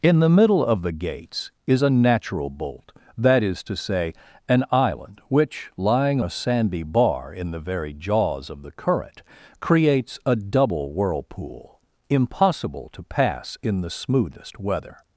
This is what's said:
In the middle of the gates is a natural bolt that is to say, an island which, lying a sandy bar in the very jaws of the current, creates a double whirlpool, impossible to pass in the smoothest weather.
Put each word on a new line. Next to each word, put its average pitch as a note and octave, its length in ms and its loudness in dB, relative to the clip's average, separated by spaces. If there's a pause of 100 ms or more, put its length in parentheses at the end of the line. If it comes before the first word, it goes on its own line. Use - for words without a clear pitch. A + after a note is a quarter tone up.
In E3 160 6
the D#3+ 100 6
middle F#3+ 360 6
of G#2+ 160 2
the F2 100 -2
gates D#2+ 600 -8 (160)
is C3 160 4
a C#3 60 4
natural A#2+ 600 2
bolt C#2+ 420 -10 (280)
that B2+ 240 4
is F#2+ 180 -2
to - 140 -8
say, F2 380 -4 (360)
an B2+ 220 4
island G2+ 560 -2
which, - 500 0
lying C3 420 2
a A#2+ 80 -2
sandy A2 540 -2
bar D#2 500 0
in F2 200 -8
the E2 80 -6
very D#2+ 340 -6
jaws D#2+ 560 -2
of C#2+ 140 -14
the - 80 -14
current, - 500 -4 (380)
creates D3+ 680 2
a B2 100 2
double G2+ 560 0
whirlpool, D2+ 880 -6 (300)
impossible C3+ 840 0
to - 100 -16
pass F#2 600 -4
in G2+ 180 0
the F2 100 -6
smoothest - 680 -4
weather. G2 380 -6 (180)